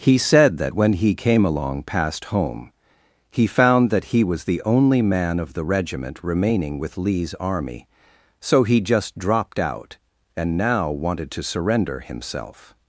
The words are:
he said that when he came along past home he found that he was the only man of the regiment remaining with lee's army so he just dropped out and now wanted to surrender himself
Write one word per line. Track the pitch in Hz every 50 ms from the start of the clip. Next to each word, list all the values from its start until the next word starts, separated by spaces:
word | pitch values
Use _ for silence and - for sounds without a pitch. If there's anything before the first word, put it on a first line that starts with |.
he | - 135 131
said | 127 - - 160 151 156 - 82
that | 71 76 67
when | - 101 107 110 104
he | 87 107 107 92
came | - - 120 113 113 101
along | 87 76 73 71 67 67 71
past | 69 - - 92 80 78 - - - -
home | 107 101 85 65 58 57 60 60 _ _ _ _ _ _ _ _ _ _ _ _
he | - 123 117
found | 101 - - 131 123 123 127 123 107
that | 107 95 - - -
he | 117 110
was | 87 87 82 -
the | - 90 78
only | - 110 117 127 139 135 135 123
man | 113 101 95 92 87 85 85 87
of | 82 73
the | - 85 80
regiment | 80 95 98 90 - - 67 64 65 - - -
remaining | 87 85 90 95 110 117 98 80 73 73 69
with | 76 78 -
lee's | 92 90 101 98 90 87 78 -
army | - 90 95 95 87 71 64 60 58 - _ _ _ _ _ _ _ _ _ _ _
so | - - 160 135 120
he | 104 120 117
just | 98 110 117 107 95 - _ -
dropped | 92 92 110 113 101 _ - -
out | 87 76 60 53 - _ - _ _ _ _ _ _ _ _ 85
and | 85 85 82
now | 85 104 120 123 107 85 76
wanted | 76 71 76 87 90 85 78 69
to | - - 73
surrender | - - 87 85 101 113 117 90 71 67 65
himself | - - 62 60 60 - - 69 53 - - - - - _ _ _